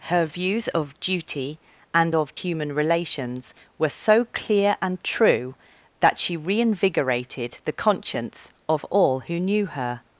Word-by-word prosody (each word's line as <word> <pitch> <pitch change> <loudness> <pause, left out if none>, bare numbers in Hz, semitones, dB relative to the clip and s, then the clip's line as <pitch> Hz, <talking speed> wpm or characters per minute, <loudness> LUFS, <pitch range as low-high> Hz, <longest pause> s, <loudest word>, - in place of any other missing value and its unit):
Her 170 0 +2
views 185 +8 -1
of 150 -3 -3
duty 155 -5 -3 0.3
and 165 0 +4
of 155 -3 0
human 160 -5 -4
relations 150 -5 -1 0.2
were 155 -1 +2
so 215 - +4
clear 205 -3 +1
and 185 -1 -2
true 130 - +2 0.4
that - - +5
she 175 - +1
reinvigorated 160 - 0
the - - -2
conscience - - -2 0.2
of 155 -1 +1
all 135 -9 +3
who 170 +6 -5
knew 200 +3 +1
her. 125 -7 -5
165 Hz, 135 wpm, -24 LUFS, 140-190 Hz, 0.4 s, that